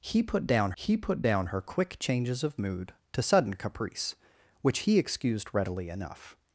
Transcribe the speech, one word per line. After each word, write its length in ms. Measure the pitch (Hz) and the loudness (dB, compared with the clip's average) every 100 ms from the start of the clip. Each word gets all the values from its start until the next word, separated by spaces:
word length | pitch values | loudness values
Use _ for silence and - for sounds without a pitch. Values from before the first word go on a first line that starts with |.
He 200 | - 220 | 0 0
put 240 | 226 - - | 2 -2 2
down 240 | 117 101 95 | 2 2 -2
he 220 | - 220 | 0 0
put 260 | 208 185 | 0 0
down 260 | 120 101 90 | 2 2 0
her 160 | 95 | -4
quick 340 | - - 185 - | -4 -2 -4 -4
changes 460 | - 127 123 123 | -2 0 0 -2
of 140 | 156 - | -4 -2
mood 340 | 98 92 90 _ _ | -4 -4 -6 _ _
to 80 | - | -4
sudden 320 | - 196 110 | 4 4 4
caprice, 600 | 95 104 - 107 - - - _ _ _ _ | -6 -8 -6 -6 -6 -10 -10 _ _ _ _
which 200 | 139 - | 0 2
he 180 | - 208 | 4 4
excused 560 | - - 123 110 - | 2 -2 -2 -2 0
readily 340 | 104 92 90 87 | 0 0 -4 -6
enough. 480 | 90 87 - - - _ | -8 -8 -10 -18 -20 _